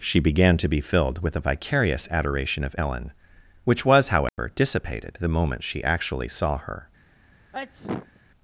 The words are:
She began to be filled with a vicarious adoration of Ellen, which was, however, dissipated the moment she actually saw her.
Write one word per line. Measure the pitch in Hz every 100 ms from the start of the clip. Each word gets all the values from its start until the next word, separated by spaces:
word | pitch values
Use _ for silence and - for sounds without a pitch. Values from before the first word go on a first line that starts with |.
She | - 87
began | 78 76 92 82
to | 80
be | 76
filled | - 90 67 82
with | 85
a | 78
vicarious | 71 69 - 143 104 65 -
adoration | 85 71 69 67 -
of | 69 -
Ellen, | 73 62 64 - _ - - -
which | - 120
was, | 131 139 131
however, | 82 65 - 58
dissipated | - - - - 58 50 -
the | 87
moment | 80 80 62
she | - -
actually | 67 87 - 67 60
saw | - 80 71
her. | - 50 - _ _ _ _ _ _ 262 269 - - - - _ _ _